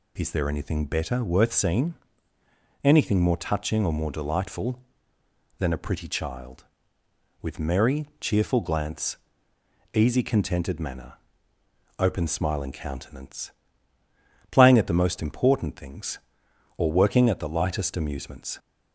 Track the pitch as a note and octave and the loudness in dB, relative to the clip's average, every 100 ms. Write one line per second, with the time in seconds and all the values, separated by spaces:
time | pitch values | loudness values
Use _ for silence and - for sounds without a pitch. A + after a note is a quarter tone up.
0 | _ - E2 D#2+ D2 D2 - D#2 D2 D#2+ | _ -6 -2 0 0 -2 -2 -2 0 -2
1 | D#2+ B2 G#2 F2 A2+ - F2+ F#2 E3 - | 0 -2 0 2 2 2 0 0 -2 -6
2 | _ _ _ _ _ _ _ _ C#3 D#3 | _ _ _ _ _ _ _ _ 4 4
3 | - G2 F2 E2+ - G2+ - A2 F#2+ D#2 | 4 2 4 2 -2 -4 0 0 0 0
4 | D#2 D2 D2 E2 F#2+ - A2 B2+ _ _ | -2 -4 -2 -2 -4 -6 -6 -6 _ _
5 | _ _ _ _ _ _ F2+ E2 - F2+ | _ _ _ _ _ _ -2 -2 -4 -6
6 | D#2 - D2 C2 B1+ C2 _ _ _ _ | -4 -6 -6 -8 -14 -18 _ _ _ _
7 | _ _ _ _ E2 - D#2+ F2+ A#2 D3 | _ _ _ _ -8 -4 0 2 2 0
8 | D3+ _ - G#2+ G#2 B2 F2+ D#2+ D2+ D2+ | -6 _ -2 0 2 0 0 -2 -2 -6
9 | - - _ _ _ _ _ _ _ A2 | -8 -10 _ _ _ _ _ _ _ 0
10 | A#2 A#2+ - A2 F#2 F2 E2+ D#2 D2+ C2 | 2 2 2 0 2 -2 -2 -4 -6 -8
11 | A#1+ - _ _ _ _ _ _ _ - | -14 -20 _ _ _ _ _ _ _ 0
12 | F#2 E2+ E2 - D#2 D2+ C#2 - D2 C2 | 0 2 -2 -2 -2 -2 -4 -8 -8 -8
13 | - C#2+ C2+ - - _ _ _ _ _ | -10 -14 -14 -14 -14 _ _ _ _ _
14 | _ _ _ _ _ C3 B2+ B2 G2+ F2 | _ _ _ _ _ 8 8 8 4 2
15 | F2 - D#2 - B2+ C3+ D2+ - C#2 C#2+ | 2 0 -6 0 2 2 -2 -8 -14 -12
16 | - - _ _ _ _ _ - E2 E2+ | -12 -12 _ _ _ _ _ -2 0 4
17 | G#2 B2 B2 F2+ D2+ E2 F#2 - - F2+ | 4 4 2 0 -4 -2 -2 -2 -4 -4
18 | D2+ C#2 - - - - _ _ _ | -4 -4 -10 -14 -14 -14 _ _ _